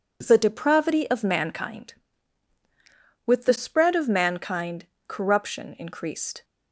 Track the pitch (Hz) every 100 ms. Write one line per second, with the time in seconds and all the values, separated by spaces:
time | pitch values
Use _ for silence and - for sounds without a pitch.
0 | _ _ - 226 214 214 294 311 311 311
1 | - 233 196 170 160 - - - - _
2 | _ _ _ _ _ _ _ _ _ _
3 | _ _ - 240 - 226 - 311 339 349
4 | 277 190 175 180 - 180 170 170 - _
5 | - - 196 202 208 - - - 165 -
6 | 165 - - - _ _ _